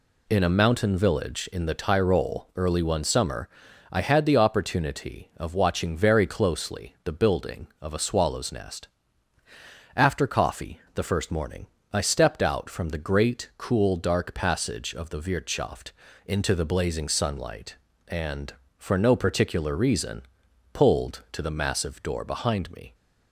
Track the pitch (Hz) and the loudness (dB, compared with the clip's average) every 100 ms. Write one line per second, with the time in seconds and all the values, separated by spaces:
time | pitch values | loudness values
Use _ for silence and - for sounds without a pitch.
0 | _ _ _ 104 87 92 110 127 107 92 | _ _ _ 4 4 6 4 4 2 4
1 | 101 76 60 58 - 90 80 78 - 98 | 2 2 -4 -10 -8 -4 -4 -4 0 2
2 | 92 90 64 - - - 92 87 80 80 | 4 4 2 -6 -10 -2 0 2 0 -2
3 | - 127 92 60 - - - - - 92 | 0 0 0 -4 -10 -16 -20 -20 -6 -4
4 | - 147 151 139 107 104 92 92 76 71 | 2 2 4 4 4 2 -2 -2 -4 -6
5 | - - - - 82 92 90 - 87 80 | -12 -14 -18 -10 -6 2 0 0 -6 2
6 | 107 110 92 - 98 76 - - - _ | 4 4 2 0 0 0 -6 -10 -14 _
7 | - 80 110 82 - 60 - _ 78 78 | -10 0 2 2 -4 -12 -16 _ -10 -6
8 | - 101 82 65 62 60 50 - - _ | -2 0 0 -2 -8 -10 -14 -16 -18 _
9 | _ _ _ _ _ - - - - - | _ _ _ _ _ -20 -20 -20 -10 2
10 | 139 - 131 - 78 - 52 - _ - | 2 4 0 2 2 0 -12 -14 _ -8
11 | - 87 - 80 67 50 - _ _ 104 | -2 -2 -2 -6 -6 -10 -18 _ _ -2
12 | - - 156 - 87 69 - - 85 78 | 0 4 4 4 -2 0 -6 -6 -4 -6
13 | 80 98 117 120 - - - 120 101 90 | 2 4 4 0 -12 -14 -2 2 2 2
14 | 87 87 - - 92 80 - 55 - - | 0 0 -2 -2 -2 0 -4 -8 -10 -10
15 | 80 76 87 85 - - 60 - - _ | -8 -8 -4 -6 -4 -6 -6 -10 -18 _
16 | - - - 101 101 87 78 90 90 80 | -20 -20 -4 -2 2 0 2 0 0 -2
17 | 73 - 78 69 60 55 - - _ _ | -2 -2 -2 -4 -10 -12 -16 -20 _ _
18 | _ 85 78 71 69 - _ _ - 95 | _ -6 -4 -6 -10 -14 _ _ -2 2
19 | 117 120 95 - 110 90 76 73 131 92 | 4 4 2 0 0 0 -2 0 2 0
20 | 58 57 - _ _ _ _ - 135 73 | -2 -10 -16 _ _ _ _ 4 6 6
21 | 64 - _ - 78 76 71 - - - | 0 -10 _ -8 -6 -2 -2 -2 -6 -8
22 | - 62 - 69 120 104 - 50 50 _ | -6 -6 -6 -4 -2 -2 -6 -12 -20 _
23 | _ _ _ | _ _ _